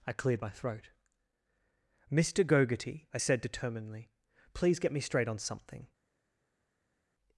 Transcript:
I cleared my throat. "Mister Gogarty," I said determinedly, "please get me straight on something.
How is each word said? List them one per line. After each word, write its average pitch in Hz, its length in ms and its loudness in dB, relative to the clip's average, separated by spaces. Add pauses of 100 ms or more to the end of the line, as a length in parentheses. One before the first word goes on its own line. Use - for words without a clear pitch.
I 120 60 -6
cleared 120 280 0
my 110 100 -6
throat. 110 420 -8 (1160)
"Mister 165 360 4
Gogarty," 135 680 2
I - 40 -4
said 123 260 2
determinedly, 113 680 -8 (420)
"please 175 260 2
get 160 140 0
me 143 80 0
straight 120 260 0
on 110 120 -4
something. - 480 -10 (1500)